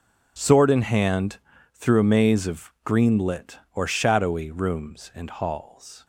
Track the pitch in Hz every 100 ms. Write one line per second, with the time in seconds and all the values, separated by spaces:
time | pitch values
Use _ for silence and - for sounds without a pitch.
0 | _ _ _ - - 139 139 131 107 113
1 | 98 95 98 - _ _ _ _ - 113
2 | 104 110 110 107 92 82 - _ - 110
3 | 117 110 92 87 - - _ - 87 -
4 | 117 110 92 82 80 80 92 82 76 73
5 | - 85 85 - 87 76 - - - -